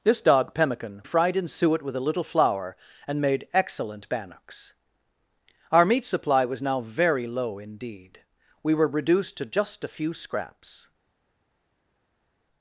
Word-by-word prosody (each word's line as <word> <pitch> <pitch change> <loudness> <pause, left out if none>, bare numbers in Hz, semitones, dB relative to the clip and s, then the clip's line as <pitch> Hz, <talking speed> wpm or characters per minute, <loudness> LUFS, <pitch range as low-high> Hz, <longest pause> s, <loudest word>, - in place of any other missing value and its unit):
This 225 +2 +5
dog 130 -2 +4
pemmican 115 -10 -1
fried 175 +3 +2
in 185 -3 -1
suet 160 0 +3
with 135 -2 -7
a 130 - -3
little 155 +5 -2
flour 95 - +1 0.3
and 145 +1 -3
made 135 -1 0
excellent 105 - 0
bannocks. 100 -9 -6 1.0
Our 170 +1 +8
meat 240 +5 +2
supply 140 -9 +3
was 135 +1 -6
now 135 -1 -1
very 125 +3 +1
low 120 -4 -5
indeed; 105 -3 -14 0.4
we 155 0 +1
were 155 -1 +3
reduced 170 +6 +1
to - - -4
just 205 +1 -1
a - - -5
few 160 +1 -5
scraps. - - -5
145 Hz, 145 wpm, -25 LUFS, 120-170 Hz, 1.0 s, Our